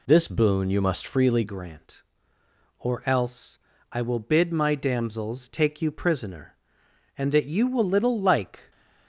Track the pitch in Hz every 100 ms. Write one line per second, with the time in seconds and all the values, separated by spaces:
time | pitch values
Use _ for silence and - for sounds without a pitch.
0 | - 165 - 90 110 98 95 98 98 90
1 | - 131 131 117 104 95 90 78 - -
2 | _ _ _ _ _ _ _ _ 123 120
3 | - 131 123 - - - _ _ _ 123
4 | 120 120 110 156 175 165 151 147 135 123
5 | 113 110 107 127 - - 151 - 156 156
6 | 180 147 101 85 73 _ _ _ _ _
7 | _ - 139 147 131 170 254 254 190 196
8 | 240 226 190 135 95 - - _ _ _